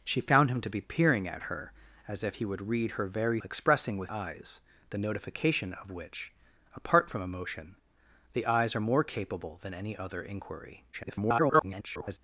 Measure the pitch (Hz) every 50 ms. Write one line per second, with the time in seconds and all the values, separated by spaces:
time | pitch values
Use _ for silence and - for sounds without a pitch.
0 | _ - - 131 - - 143 135 147 127 127 123 104 104 104 101 - - - -
1 | 165 160 131 104 95 85 80 - - - - - - - - - - - - -
2 | - - 104 98 110 104 - - 113 101 98 92 98 104 120 117 113 113 - -
3 | 107 95 95 110 113 117 117 113 - - - - - 160 147 139 - - 104 98
4 | 92 - 104 107 98 82 76 - - - - - _ _ _ _ _ _ - 101
5 | 101 107 107 101 - - - - - 160 151 - 110 92 87 - - 95 92 87
6 | 82 - - - - - _ _ _ _ _ _ _ _ - - - - - 170
7 | - - - 110 92 90 92 90 92 - - - - 85 98 _ _ _ _ _
8 | _ _ _ _ _ _ _ 123 - 117 117 117 117 113 - 113 107 110 123 147
9 | 147 - - 117 98 - 98 87 87 82 85 90 - 98 92 87 101 107 104 -
10 | 95 92 95 90 - - 101 98 - - - 78 57 - - - _ _ - -
11 | - - - 98 104 110 - - 160 139 - 156 - 92 92 101 - - - -
12 | - - 98 -